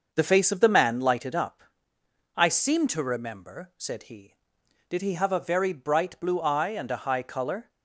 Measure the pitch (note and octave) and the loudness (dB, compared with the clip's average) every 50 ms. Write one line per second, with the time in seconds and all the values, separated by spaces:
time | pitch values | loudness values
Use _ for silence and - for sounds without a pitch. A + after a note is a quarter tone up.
0 | _ _ _ - D#3 - F#3+ F#3+ F#3 - G3+ F3+ A#3 A3 G#3 F3 C3 A#2+ A#2 B2 | _ _ _ -2 2 4 4 4 4 2 2 4 4 6 6 6 4 4 0 2
1 | C3 C3 B2+ A#2+ - C3 B2 E3+ C3+ F#2 _ _ _ _ _ _ _ _ _ _ | 2 2 2 2 -2 -4 -4 -4 -4 -4 _ _ _ _ _ _ _ _ _ _
2 | _ _ _ _ _ _ _ - E3+ E3+ - - - C4+ D4+ E4+ D#4+ B3+ - D#3 | _ _ _ _ _ _ _ 2 2 2 2 0 0 0 0 2 0 0 0 -2
3 | C#3 B2+ B2 A#2+ A#2 A#2 A2 G2 F2+ F2+ F#2+ C#3+ F3+ F3+ _ _ - - A#2+ A2 | -2 -2 -4 -4 -6 -10 -12 -12 -16 -14 -14 -14 -14 _ _ _ -8 -8 -8 -8
4 | - - A#2+ G#2 G2 G2+ _ _ _ _ _ _ _ _ _ _ _ _ - F3+ | -10 -16 -18 -18 -18 -20 _ _ _ _ _ _ _ _ _ _ _ _ -6 -4
5 | G3 G3+ F3+ E3 F#3+ F#3+ F#3+ F3 C3+ - E3+ F#3 F#3+ F#3+ F3+ C3+ _ D3 D3 D#3+ | -2 -2 -2 0 0 0 0 -2 0 0 0 0 0 -2 -4 -4 _ 2 2 2
6 | F3+ F#3 - _ F3 F3 F3+ F3 D#3+ D3+ D3 D3 E3 G3 A3 G3+ C#3 A2+ B2+ A2+ | 2 0 -6 _ -2 -2 -2 0 0 0 0 0 -2 -2 -4 -6 -4 -6 -6 -4
7 | - C3+ C3 B2+ B2+ - - C3+ B2+ C#3 F3 A3 A#3 _ _ _ | -2 -2 -2 -2 -2 -6 -6 -4 -4 -4 -4 -6 -8 _ _ _